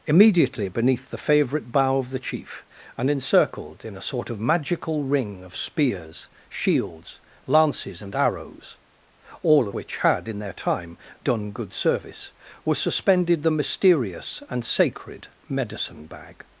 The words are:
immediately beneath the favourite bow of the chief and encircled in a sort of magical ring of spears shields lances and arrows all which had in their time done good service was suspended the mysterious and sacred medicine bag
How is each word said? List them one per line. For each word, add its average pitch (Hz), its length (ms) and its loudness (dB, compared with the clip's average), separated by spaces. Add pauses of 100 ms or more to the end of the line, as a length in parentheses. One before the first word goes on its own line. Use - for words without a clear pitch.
immediately 165 600 6
beneath 120 420 0
the - 60 -6
favourite 143 540 0
bow 135 260 2
of 127 120 -4
the 131 80 -4
chief - 480 -8 (320)
and 127 100 0
encircled 135 800 0
in 107 100 -8
a 95 60 -10
sort 123 300 -4
of 107 80 -4
magical 156 640 0
ring 117 400 0
of 92 120 -14
spears 90 720 -2 (220)
shields 104 720 -2 (240)
lances 135 560 0
and 101 140 -8
arrows 104 640 -4 (640)
all 147 300 4
which - 240 -6
had 110 320 2
in 104 100 -4
their 104 140 -6
time 90 440 -4 (280)
done 107 260 0
good 101 220 -8
service - 580 -2 (320)
was 156 160 0
suspended 175 640 2
the 160 80 4
mysterious 147 1000 0
and 123 140 -2
sacred - 640 -2 (220)
medicine 110 580 -6
bag 82 380 -14 (160)